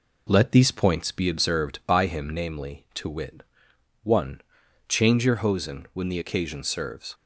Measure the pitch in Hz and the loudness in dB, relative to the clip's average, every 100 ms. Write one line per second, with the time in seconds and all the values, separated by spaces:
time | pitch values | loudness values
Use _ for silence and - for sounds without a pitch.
0 | _ _ - 101 117 127 127 - 98 80 | _ _ 2 4 8 6 6 4 2 2
1 | - - 90 80 - 82 73 - - 90 | -4 -4 -4 -2 0 0 -4 -8 0 0
2 | 95 78 73 80 85 76 71 71 _ - | 2 -4 -6 -6 -6 -8 -10 -12 _ -12
3 | - 76 71 - - _ _ _ _ _ | -8 -8 -10 -14 -20 _ _ _ _ _
4 | 104 110 69 69 _ _ _ _ _ - | 0 0 0 -12 _ _ _ _ _ 2
5 | 110 123 127 117 107 95 73 71 - 92 | 4 4 2 0 0 -2 -4 -10 -10 -6
6 | 92 90 - 98 82 76 - - 69 57 | -4 -6 -4 -4 -4 -6 -6 -6 -6 -10
7 | - - | -16 -18